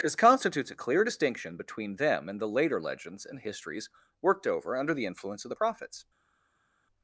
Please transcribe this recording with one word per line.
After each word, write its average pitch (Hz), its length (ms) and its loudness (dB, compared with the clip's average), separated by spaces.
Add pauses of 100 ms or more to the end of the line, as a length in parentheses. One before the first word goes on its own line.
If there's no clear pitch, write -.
This 156 140 0
constitutes 214 560 6
a - 40 -12
clear 160 280 2
distinction 120 540 -2
between 101 400 -8
them 95 300 2
and 101 140 -6
the 110 60 -2
later 120 340 2
legends 78 420 -8
and 90 160 -12
histories 98 520 -8 (280)
worked 185 280 2
over 87 280 0
under 147 200 0
the 127 100 -4
influence 98 400 -8
of - 40 -12
the - 60 -6
prophets. - 520 -4 (1000)